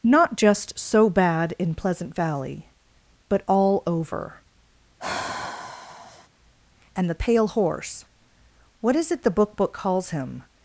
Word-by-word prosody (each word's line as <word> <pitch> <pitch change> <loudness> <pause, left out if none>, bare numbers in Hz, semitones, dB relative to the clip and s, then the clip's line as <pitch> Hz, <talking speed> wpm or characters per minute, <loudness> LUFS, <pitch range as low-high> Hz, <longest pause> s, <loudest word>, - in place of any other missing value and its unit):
not 285 +2 +6
just 205 -1 +3
so 220 0 +5
bad 170 -3 +2
in 170 -3 -2
Pleasant 180 0 -5
Valley, 150 -7 -4 0.6
but 200 0 +1
all 195 +1 +3
over. 165 -2 -5 2.5
And 185 -2 -1
the 165 - -3
pale 225 +2 +2
horse 200 -7 -2 0.8
what 245 +4 +2
is 325 +1 +1
it 340 - -3
the 235 - +3
book 210 0 +1
book 195 - 0
calls 185 -1 -2
him? 135 - -8
195 Hz, 125 wpm, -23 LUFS, 170-220 Hz, 2.5 s, not